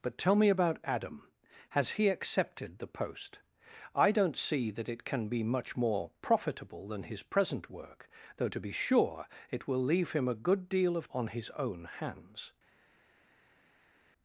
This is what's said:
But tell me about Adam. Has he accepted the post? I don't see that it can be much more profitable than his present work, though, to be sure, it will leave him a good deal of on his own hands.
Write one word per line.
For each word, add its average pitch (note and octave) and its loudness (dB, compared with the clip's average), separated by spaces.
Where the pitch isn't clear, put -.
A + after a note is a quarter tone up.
But A#2+ -4
tell F#3+ 4
me G#3 8
about F3 4
Adam. - -4
Has - 2
he G#3+ 4
accepted - -2
the - -6
post? - -6
I D#3+ 6
don't G3 2
see B2 0
that A2 -4
it A#2+ -8
can A2+ -2
be A#2 0
much A#2+ -2
more G#2+ 0
profitable G2 -2
than G#2 -6
his A2 -8
present - -2
work, - -14
though, B2 0
to - -4
be G2 -6
sure, G2 2
it - -6
will C3 0
leave E3 2
him C3 0
a B2 0
good F3+ 0
deal F3+ 2
of D#3+ -6
on A#2+ 0
his A2+ -6
own F2+ -4
hands. F2+ -10